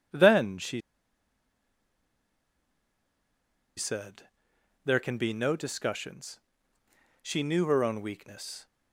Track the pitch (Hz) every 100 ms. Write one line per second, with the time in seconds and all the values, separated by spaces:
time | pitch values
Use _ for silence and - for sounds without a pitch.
0 | _ 143 190 214 107 95 - 120 - _
1 | _ _ _ _ _ _ _ _ _ _
2 | _ _ _ _ _ _ _ _ _ _
3 | _ _ _ _ _ _ _ - - 107
4 | 101 - - _ _ _ _ _ 139 127
5 | - 120 113 110 127 160 139 - 117 104
6 | - - - - _ _ _ _ _ _
7 | _ _ - 156 143 170 160 143 117 110
8 | 104 101 - 101 - - - _ _